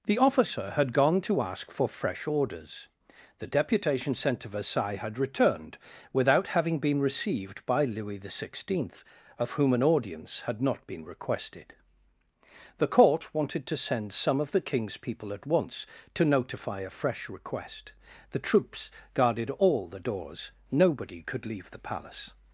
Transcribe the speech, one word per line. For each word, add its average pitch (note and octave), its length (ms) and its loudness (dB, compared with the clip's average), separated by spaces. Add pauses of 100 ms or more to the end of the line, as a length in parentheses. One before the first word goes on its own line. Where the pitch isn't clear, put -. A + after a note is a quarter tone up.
The G#3 120 2
officer A3 540 2
had C3+ 220 2
gone D#3 280 6
to E3+ 220 0
ask F#2+ 260 -6
for - 180 0
fresh - 380 -6
orders; B2+ 640 -4 (500)
the - 80 -8
deputation C#3+ 720 2
sent C3 240 0
to A2+ 100 -12
Versailles G#2 460 -2
had A2 240 -6
returned, C3 580 2 (340)
without C3+ 460 4
having E3 220 2
been C#3+ 200 2
received C3+ 680 -2
by C3 180 2
Louis G#2 320 -6
the F#2+ 140 -12
Sixteenth., - 720 -4 (340)
of A#2+ 140 -2
whom C#3 220 4
an B2 100 4
audience A2 680 0
had A2+ 140 -4
not C3+ 240 -2
been D#2+ 180 -10
requested. - 680 -8 (1040)
The D3+ 100 2
court E3 460 6
wanted D3+ 320 -2
to - 200 -4
send G#2+ 280 -4
some C#3 260 0
of D3 120 -4
the F#3+ 100 2
king's A2+ 340 -4
people G#2+ 380 -8
at G2+ 120 -12
once C#3 400 -2 (280)
to E3+ 100 2
notify B2 560 0
a F#2+ 160 -8
fresh - 320 -4
request; - 640 -10 (380)
the - 160 -4
troops - 440 0 (220)
guarded A#2 380 2
all C#3 360 4
the F#2 140 -12
doors, F2+ 520 -6 (200)
nobody B2+ 500 2
could - 220 -8
leave A2 280 -8
the - 140 -16
Palace. - 460 -10 (220)